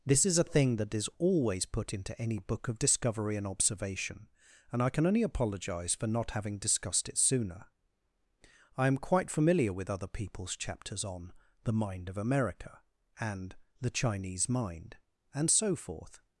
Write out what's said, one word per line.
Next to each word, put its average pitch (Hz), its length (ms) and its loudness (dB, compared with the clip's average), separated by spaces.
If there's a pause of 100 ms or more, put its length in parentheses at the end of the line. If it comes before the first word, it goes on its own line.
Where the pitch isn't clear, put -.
This 139 220 6
is 175 140 6
a 170 40 6
thing 131 340 4
that 107 180 -2
is 107 140 -2 (100)
always 135 480 2
put - 260 -4
into - 260 -8
any 113 200 -2
book - 280 -4
of 117 120 -4
discovery 107 560 2
and 101 100 -4
observation 98 840 -2 (420)
and 120 100 0
I 127 80 2
can 151 160 2
only 202 160 4
apologise 98 720 -2
for - 140 -2
not 113 240 0
having 104 260 -4
discussed - 500 0
it - 120 -2
sooner. 110 500 2 (1040)
I 131 120 2
am 135 100 4
quite - 320 0
familiar 156 440 4
with 92 180 -6
other 95 160 -6
people's - 480 -6
chapters - 500 -8
on 90 280 -10 (320)
"The 117 80 2
Mind 95 360 -2
of 95 80 -6
America," 120 640 -2 (380)
and 98 360 -6 (260)
"The 123 80 -2
Chinese 95 600 -2
Mind," 107 460 -4 (380)
and 156 180 0
so 208 240 4
forth. - 460 -12 (180)